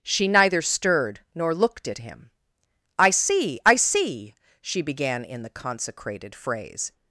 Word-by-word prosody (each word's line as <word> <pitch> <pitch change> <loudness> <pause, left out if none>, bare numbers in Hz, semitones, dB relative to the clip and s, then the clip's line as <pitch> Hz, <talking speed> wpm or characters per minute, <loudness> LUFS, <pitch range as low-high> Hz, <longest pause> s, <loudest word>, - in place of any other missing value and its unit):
She 200 -3 0
neither 195 -3 +5
stirred 160 - 0
nor 165 -1 -2
looked 230 +7 -2
at - - -8
him. - - -18 0.7
"I - - +7
see, 395 -3 +1
I 220 +2 +9
see" 255 - 0 0.3
she 185 - -4
began 140 -5 -5
in 120 0 -13
the 115 - -13
consecrated 120 -1 -10
phrase. - - -7
165 Hz, 145 wpm, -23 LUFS, 125-205 Hz, 0.7 s, I